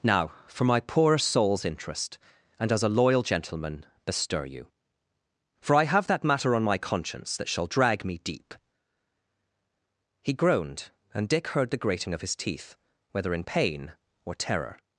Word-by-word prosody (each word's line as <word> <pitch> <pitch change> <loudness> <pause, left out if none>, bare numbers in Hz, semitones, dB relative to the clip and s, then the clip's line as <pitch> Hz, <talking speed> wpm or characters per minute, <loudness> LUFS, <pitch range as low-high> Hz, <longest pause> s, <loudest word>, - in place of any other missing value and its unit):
Now, - - +3 0.2
for 125 - -1
my 120 -1 +5
poor 155 +4 +4
soul's 100 -7 +3
interest, 80 - -5 0.4
and 115 0 -1
as 115 +1 +2
a 110 - +4
loyal 125 +3 +5
gentleman, 80 -4 -4 0.2
bestir 70 - -1
you; 65 -2 -13 0.9
for 145 - +3
I 150 +1 +7
have 195 +7 +3
that 195 -4 +1
matter 140 -4 +3
on 115 - +2
my 100 -3 +2
conscience - - -4
that - - -7
shall 85 - -1
drag 120 -2 +3
me 90 -2 -5
deep." 85 - -9 1.7
He 140 - -1
groaned, 135 - 0 0.2
and 105 0 -2
Dick 160 +1 +1
heard 135 -5 0
the - - -1
grating - - -2
of - - -7
his - - -1
teeth, - - -7 0.4
whether 95 -2 -2
in 85 -1 -3
pain 70 -1 -1 0.3
or - - -8
terror. - - -4
110 Hz, 165 wpm, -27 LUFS, 85-140 Hz, 1.7 s, I